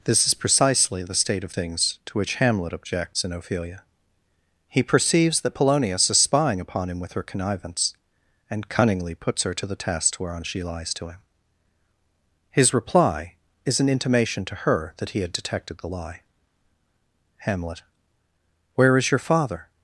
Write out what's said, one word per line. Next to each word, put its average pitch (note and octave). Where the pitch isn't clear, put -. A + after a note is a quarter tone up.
This A#2
is -
precisely B2
the F#2
state F#2+
of F#2
things E2+
to -
which -
Hamlet G2+
objects -
in F2+
Ophelia. F2
He -
perceives E3
that -
Polonius C3+
is A2
spying C3
upon F2+
him F2+
with F2
her F2+
connivance, F#2+
and G#2+
cunningly F2+
puts -
her F#2
to -
the G2
test; -
whereon E2+
she F#2
lies E2+
to E2+
him. E2+
His C3+
reply G#2
is C3+
an C#3
intimation B2
to -
her E2+
that G2+
he G#2+
had F2+
detected -
the E2+
lie. E2+
Hamlet. E2+
Where C3
is B2+
your C3
father C#3+